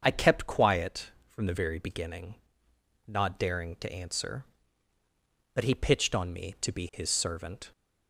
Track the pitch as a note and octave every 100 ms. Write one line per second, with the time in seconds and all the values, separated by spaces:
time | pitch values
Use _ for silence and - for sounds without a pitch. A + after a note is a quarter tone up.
0 | C3+ - F3 D#3+ - - A2 F#2 E2 -
1 | - - _ - G2 F2+ E2 E2 F2+ -
2 | E2 E2+ F2+ G#2 _ _ _ _ _ _
3 | - G#2 G2 F#2 F#2+ F2+ E2+ E2+ - F2+
4 | F2+ - - B2+ - _ _ _ _ _
5 | _ _ _ _ _ - B2 B2 - C#3+
6 | - G#2 F2 F2 F2+ - - - F2 -
7 | D#2+ - F2+ E2 E2+ - - _ _ _